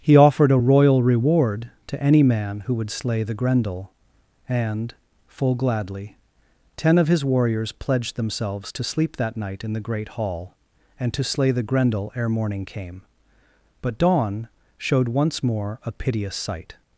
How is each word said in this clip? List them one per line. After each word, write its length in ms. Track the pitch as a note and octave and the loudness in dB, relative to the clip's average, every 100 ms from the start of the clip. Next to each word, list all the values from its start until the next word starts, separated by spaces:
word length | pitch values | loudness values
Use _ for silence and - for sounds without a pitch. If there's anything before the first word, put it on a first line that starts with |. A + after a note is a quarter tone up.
He 140 | - D3 | 8 8
offered 340 | D3 C#3 C#3+ | 8 6 4
a 60 | |
royal 480 | C3 B2 C#3 C#3 C3 | 4 4 6 6 4
reward 680 | A#2+ A#2+ C3 E3+ A#2+ G#2 A#2+ _ - | 4 2 2 2 0 -2 -10 _ -12
to 140 | C#3 | -4
any 220 | C#3+ D3+ | 4 6
man 400 | C3+ A2+ G#2 G#2 | 6 2 -2 -6
who 100 | G2+ | -6
would 140 | A#2 G#2+ | -4 -4
slay 340 | - B2+ A2+ | -6 -4 -2
the 120 | G#2+ | -4
Grendel, 560 | G#2+ B2 B2+ G#2+ F2+ G2+ _ _ _ _ _ - | -4 0 2 0 -6 -12 _ _ _ _ _ -4
and 480 | B2 A2 A2 A#2 - _ _ _ | -2 -2 -4 -8 -10 _ _ _
full 280 | - C3 | -4 -2
gladly 640 | B2 C3 A2+ F#2+ G2 G#2 - _ _ _ _ _ - | 0 0 -2 -4 -10 -12 -16 _ _ _ _ _ -2
ten 200 | D#3+ E3+ | 2 4
of 120 | D#3 | 4
his 160 | E3+ | 2
warriors 480 | C#3 B2+ A#2+ A2 A2 | 2 2 2 0 -4
pledged 420 | - - B2+ A2+ | -8 -2 -2 -2
themselves 560 | - A2+ - G#2+ G2+ G2 | -4 -4 -4 -6 -6 -10
to 120 | - | -10
sleep 320 | B2 - D#3+ - | -6 -2 -2 -2
that 180 | A2 | -6
night 300 | A2 G2+ G2 | -4 -8 -8
in 80 | A2 | -6
the 80 | A2 | -6
great 280 | G#2+ A2 G#2+ | -4 -6 -6
hall 460 | - G#2 E2+ F2 _ _ _ _ _ | -6 -4 -6 -10 _ _ _ _ _
and 140 | B2 | -4
to 100 | - | -2
slay 280 | C3 - C3+ | -4 0 0
the 120 | B2 | 0
Grendel 500 | G#2+ C3 B2+ G#2+ G#2 | 0 0 2 0 -4
ere 140 | B2+ A#2 | -4 -2
morning 360 | A2+ A2 G2+ | -2 -2 -4
came. 360 | F#2 G#2+ F2+ F#2 _ _ _ _ _ _ _ _ | -8 -10 -12 -14 _ _ _ _ _ _ _ _
But 180 | B2+ A2 | -8 0
dawn 480 | E3+ F3 G#2+ G#2 A#2 _ _ _ | 2 2 0 -4 -10 _ _ _
showed 320 | - C3+ B2 | 0 0 2
once 340 | B2 D#3 - | 0 0 0
more 380 | B2 A2 G2+ A2+ | -2 -2 -4 -6
a 60 | - | -10
piteous 460 | - - A2 G2 - | -6 -4 -4 -6 -8
sight. 380 | - E2+ - - _ | -8 -8 -10 -20 _